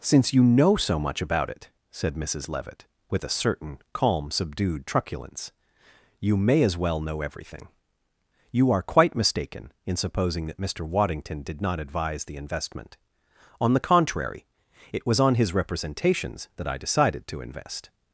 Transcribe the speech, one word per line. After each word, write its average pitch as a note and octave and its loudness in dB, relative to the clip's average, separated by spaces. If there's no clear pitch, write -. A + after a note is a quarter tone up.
"Since C3+ 4
you C3 8
know C#3 6
so F2+ 0
much C#2+ -2
about D#2+ -2
it," - -16
said D2+ -4
Missus D2+ -6
Levitt - -10
with - -2
a D2 -8
certain D#2 -2
calm, D#2+ 0
subdued E2 -4
truculence, - -6
"you G#2 4
may B2 4
as F#2 2
well E2 0
know D#2 -6
everything. - -10
You B2+ 4
are F#2+ 0
quite E3 6
mistaken - -4
in F#2 -2
supposing E2+ -2
that D#2 -8
Mister F2+ -6
Waddington D#2+ -2
did D2+ -8
not F2+ -2
advise D#2 -4
the D2 -12
investment. C#2+ -8
On B2 4
the C3 2
contrary, C#3+ 0
it - -4
was A#2+ 2
on C3+ 6
his A2 2
representations E2+ -2
that C#2 -6
I C2 -4
decided F2+ 0
to C#2 -8
invest. - -12